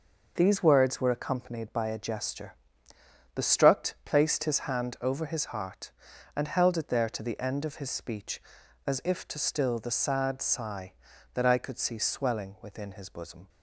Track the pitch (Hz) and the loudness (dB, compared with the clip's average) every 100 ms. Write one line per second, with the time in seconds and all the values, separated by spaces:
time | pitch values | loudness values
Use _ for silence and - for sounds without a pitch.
0 | _ _ _ - 185 202 170 139 131 - | _ _ _ 2 4 6 6 6 6 2
1 | 127 120 - 131 - 117 113 120 110 110 | 0 0 -2 -4 -4 -8 -6 -4 -2 -4
2 | - 107 - - 95 - _ _ _ - | -4 -4 -6 -10 -14 -16 _ _ _ -20
3 | - - _ - 127 - 156 196 - - | -20 -20 _ -4 0 8 8 6 -2 -12
4 | - 147 156 - - 147 - 127 123 - | 2 4 4 0 -2 -2 -2 -2 -4 -2
5 | 127 139 156 160 - 113 95 - - _ | -4 -2 -4 -4 -4 -4 -6 -10 -18 _
6 | - - - - 147 - 180 175 - 120 | -20 -20 -8 -6 -2 4 4 2 0 0
7 | 113 - 113 - 131 139 151 - 135 - | 0 -2 -6 -4 -2 -2 -4 -6 -8 -6
8 | - 107 - - - - - _ - 131 | -6 -6 -6 -12 -12 -20 -20 _ -4 -2
9 | 175 180 - 143 - - 131 117 117 - | 0 -2 -4 -6 -4 0 0 0 -2 -2
10 | - 135 135 135 - - 110 101 95 _ | 0 0 0 -2 -4 -4 -4 -6 -10 _
11 | - - - - 123 123 - 123 - 113 | -20 -20 -8 0 4 4 0 -6 -6 -2
12 | - - 135 113 98 95 - - 101 95 | -4 0 0 0 -4 -10 -14 -8 -8 -8
13 | 92 87 82 80 87 _ | -12 -10 -10 -12 -20 _